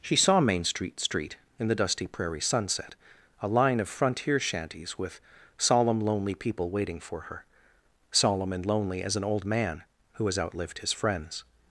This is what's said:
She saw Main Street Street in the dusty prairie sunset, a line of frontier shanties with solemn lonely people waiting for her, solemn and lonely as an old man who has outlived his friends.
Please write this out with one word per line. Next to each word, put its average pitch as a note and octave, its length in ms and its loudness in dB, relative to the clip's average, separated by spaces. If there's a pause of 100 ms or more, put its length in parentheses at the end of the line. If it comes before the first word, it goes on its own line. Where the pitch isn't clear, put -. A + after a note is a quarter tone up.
She - 140 0
saw F#3+ 240 6
Main F#2+ 240 4
Street - 360 -4
Street - 380 -4 (220)
in A2+ 80 0
the A2 80 2
dusty F#2+ 320 0
prairie E2 340 -6
sunset, - 540 -2 (440)
a G#2+ 80 -4
line A#2+ 320 4
of G2+ 80 -2
frontier C#3 520 0
shanties E2 580 -6
with F#2 240 -8 (360)
solemn A#2 440 4
lonely G#2 320 2
people F2+ 380 -4
waiting F2+ 280 -2
for E2 220 -10
her, - 240 -14 (640)
solemn F#2+ 400 2
and F#2 140 -4
lonely G2 380 0
as G2+ 120 -2
an G2+ 80 -2
old G#2 220 -2
man G2 380 -2 (300)
who A2+ 120 -2
has F#2+ 140 2
outlived E2+ 400 -4
his G#2 120 -4
friends. F2 540 -2 (240)